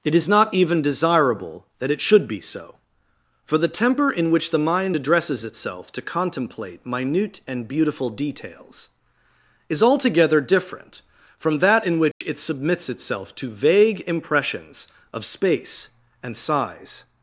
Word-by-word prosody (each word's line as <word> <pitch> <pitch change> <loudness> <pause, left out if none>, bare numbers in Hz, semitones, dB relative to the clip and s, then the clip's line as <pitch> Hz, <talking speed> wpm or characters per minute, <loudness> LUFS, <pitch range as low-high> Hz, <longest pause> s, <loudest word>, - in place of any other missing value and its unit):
It 150 +1 0
is 165 -1 +4
not 210 +2 +4
even 175 -3 +2
desirable 145 - +1
that 130 +3 -2
it 145 - -2
should 210 -1 +6
be 105 -4 -8
so; - - -7 0.7
for 155 - 0
the 170 - +2
temper 255 +9 +3
in 170 -10 -1
which 165 0 +3
the 165 - 0
mind 175 +3 0
addresses 155 -4 +1
itself 90 -5 -5
to - - -7
contemplate 135 - -6
minute 150 +11 -3
and 125 -3 -7
beautiful 150 -2 -2
details 140 +5 -8 0.8
is 160 - 0
altogether 230 - +4
different 185 +5 -2 0.3
from 155 -2 -1
that 220 +5 +4
in 170 -2 0
which 155 -2 -1
it 150 - -4
submits 160 +2 +1
itself 100 -5 -4
to 130 - -6
vague 205 - +3
impressions 150 - -3 0.3
of - - -6
space - - 0 0.3
and 120 -3 -9
size. - - -2
160 Hz, 145 wpm, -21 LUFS, 135-180 Hz, 0.8 s, should